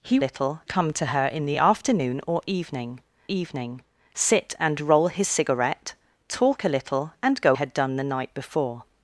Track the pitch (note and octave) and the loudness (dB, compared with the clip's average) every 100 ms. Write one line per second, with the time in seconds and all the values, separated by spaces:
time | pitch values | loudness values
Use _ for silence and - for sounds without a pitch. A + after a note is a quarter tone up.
0 | - C4 C3 - C3+ D#3 - F#3+ D#3+ - | 2 2 2 0 -2 -2 -4 -2 0 -2
1 | C#3+ C#3 C3+ D#3+ C#3+ D3 E3+ G#3+ - G#3 | -2 0 0 0 -2 2 4 4 2 2
2 | B2+ C3+ - E3+ - F#3 E3 C3 A#2+ B2+ | 0 -2 -2 -4 -2 -4 -4 -8 -8 -12
3 | _ _ - F#3+ E3+ C#3 A#2+ B2+ _ _ | _ _ -6 -4 -4 -6 -8 -10 _ _
4 | _ - - G#3+ - - D#3+ D3 D3+ D3+ | _ -4 2 2 0 -4 -2 0 4 4
5 | E3+ E3 G3 - D3 B2 B2 - - - | 4 0 -2 0 0 0 0 -2 -10 -18
6 | _ _ _ - B3+ C4+ F#3+ C#3 - C3+ | _ _ _ 2 2 2 0 -2 -2 -4
7 | D#3 _ B3+ C4+ C#3+ C3 C#3 - C3+ C3+ | -4 _ -2 2 4 4 0 -2 -2 -2
8 | C#3 C3 C3 - - D#3+ C3 A#2+ - _ | -2 -4 -6 -10 -6 -4 -2 -6 -16 _